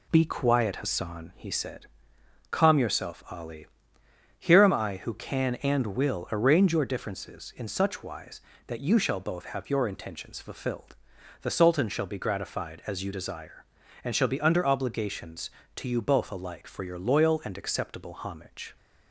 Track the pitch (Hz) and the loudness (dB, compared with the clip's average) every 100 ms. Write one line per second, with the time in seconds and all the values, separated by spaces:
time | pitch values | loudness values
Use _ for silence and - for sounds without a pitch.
0 | _ 160 160 - 123 120 110 - - - | _ 4 4 2 4 4 2 -2 -6 -4
1 | 85 85 82 - 101 - 85 85 - _ | -6 -8 -12 -12 -6 -6 -6 -12 -18 _
2 | - _ - _ _ - 160 156 117 - | -20 _ -20 _ _ 4 6 6 4 0
3 | 92 - - 87 80 78 76 _ _ _ | -4 -10 -12 -10 -10 -12 -16 _ _ _
4 | _ _ _ _ - 175 202 127 107 95 | _ _ _ _ 6 8 8 4 0 -2
5 | - 107 - 135 131 123 139 143 110 98 | -6 -6 -4 -2 0 0 0 0 0 0
6 | 143 92 - 107 123 165 190 160 135 127 | 0 -2 -2 2 6 6 6 2 0 -4
7 | - 95 - - - - 113 - 196 - | -4 -10 -12 -14 -16 -10 -8 0 0 -2
8 | 90 76 90 - _ - - 117 135 220 | -10 -12 -14 -20 _ -20 -10 -6 2 2
9 | - 98 98 87 - 101 - 139 117 95 | 2 -2 -4 -6 -6 -8 -2 0 0 -4
10 | - 82 - - - - - 95 - - | -10 -12 -14 -14 -12 -6 -6 -6 -12 -20
11 | - - - - 123 - 170 160 113 - | -20 -20 -20 -8 -6 6 6 6 -2 -2
12 | 95 101 113 98 98 - 82 80 - 95 | -4 -4 -2 -2 -4 -6 -8 -8 -6 -4
13 | 98 95 90 82 80 - _ _ - - | -4 -6 -8 -10 -14 -18 _ _ -20 -10
14 | 127 - 123 131 156 170 139 135 127 117 | -6 0 0 2 2 2 2 0 0 -2
15 | 104 - 82 82 - - _ - 127 120 | -4 -6 -12 -12 -14 -16 _ -8 -2 -2
16 | 104 135 - 95 90 85 - - 95 90 | 2 2 2 -8 -8 -10 -12 -10 -8 -4
17 | 98 143 160 160 110 92 - - 113 92 | 2 4 4 2 -2 -6 -4 -4 -6 -8
18 | 87 87 101 80 85 - - - _ _ | -12 -8 -8 -10 -16 -14 -14 -16 _ _
19 | _ | _